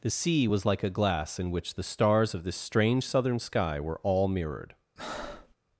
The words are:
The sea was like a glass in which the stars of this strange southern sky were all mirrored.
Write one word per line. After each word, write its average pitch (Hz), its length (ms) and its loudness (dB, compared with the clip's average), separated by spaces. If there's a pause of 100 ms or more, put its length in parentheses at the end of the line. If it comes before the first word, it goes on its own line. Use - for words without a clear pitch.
The 120 80 -2
sea 147 400 2
was 101 180 2
like 101 200 2
a 101 80 0
glass 92 480 0
in 90 100 -2
which 87 240 -4
the 90 100 -6
stars 107 520 2
of 82 80 -8
this 87 120 -4
strange 117 500 2
southern 123 340 0
sky 82 400 -2
were 80 200 -6
all 98 280 2
mirrored. 78 480 -4 (1040)